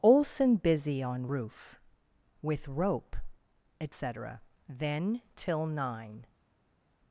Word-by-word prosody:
Olson 270 +1 +8
busy 150 -7 +2
on 125 0 -4
roof, 130 -6 -6 0.6
with 150 -1 -3
rope, 175 +7 -1 0.6
et - - -6
cetera. - - -6 0.3
Then 150 - -2 0.2
till 160 -4 -1
nine. 115 -7 -5
150 Hz, 95 wpm, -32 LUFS, 130-185 Hz, 0.6 s, Olson